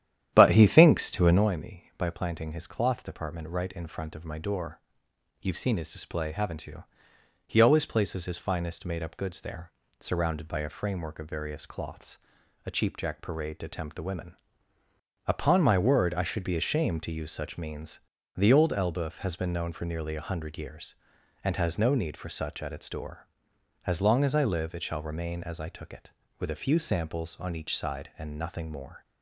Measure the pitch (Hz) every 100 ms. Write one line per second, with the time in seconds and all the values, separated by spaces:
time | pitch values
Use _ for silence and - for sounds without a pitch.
0 | _ _ _ - 92 90 107 - 170 104
1 | - - 87 90 107 85 - 90 _ _
2 | 90 - 87 85 80 80 - - 123 120
3 | - - 78 82 78 90 90 85 85 -
4 | 78 82 80 78 92 98 80 - _ _
5 | _ _ _ _ 95 85 135 98 78 -
6 | - 85 78 87 104 80 - - - _
7 | _ _ _ _ _ 110 117 151 - 113
8 | 101 92 87 85 - 90 87 - 90 85
9 | 82 - 98 - - 85 82 _ _ _
10 | - 87 82 80 80 80 76 - 104 92
11 | 80 78 78 78 76 76 - - 73 -
12 | - - _ _ _ _ - - 101 -
13 | 80 - - 80 78 78 80 - 78 78
14 | 85 80 90 - _ _ _ _ _ _
15 | _ _ - - 143 185 143 95 104 135
16 | 90 82 87 - 92 85 - 156 143 82
17 | - 80 78 - 76 - 80 76 82 -
18 | _ _ _ - 104 139 160 110 90 85
19 | 80 - 95 82 90 87 85 - 85 82
20 | 78 78 - 90 78 76 71 78 - -
21 | _ _ _ _ 98 87 85 92 113 135
22 | 80 - - - 76 - 73 78 - 80
23 | 64 - _ _ _ _ _ _ - 85
24 | 98 123 143 147 127 85 82 85 - 78
25 | 78 80 85 87 85 80 80 - 71 -
26 | - _ _ _ 82 76 - 160 - 92
27 | 80 82 82 - 90 82 78 - 78 71
28 | 71 - 78 73 80 - 80 76 67 87
29 | _ _